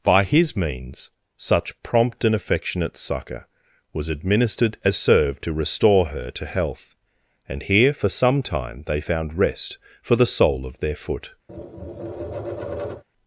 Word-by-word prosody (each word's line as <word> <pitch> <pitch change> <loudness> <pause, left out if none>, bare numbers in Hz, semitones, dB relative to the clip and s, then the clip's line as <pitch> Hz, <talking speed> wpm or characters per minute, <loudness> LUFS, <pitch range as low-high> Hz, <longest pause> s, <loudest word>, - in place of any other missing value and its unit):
By 95 +2 +6
his 155 - +3
means 70 - -5 0.3
such - - 0
prompt 120 0 +1
and 110 - +4
affectionate 105 -4 -2
succour - - -4 0.5
was 80 +1 -4
administered 105 +8 +1
as - - +3
served 70 0 +3
to 80 - -3
restore 90 +4 +4
her 60 -4 -8
to - - -7
health; - - -5 0.5
and 70 +2 -7
here 115 +8 +5
for 105 -8 -1
some 125 +8 +4
time 70 - -6
they 75 0 -2
found 80 0 -4
rest - - 0 0.2
for 120 - +2
the 125 +1 +4
sole 65 - +3
of 65 0 -12
their 75 -1 -3
foot. - - -8
90 Hz, 140 wpm, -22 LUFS, 75-115 Hz, 0.5 s, By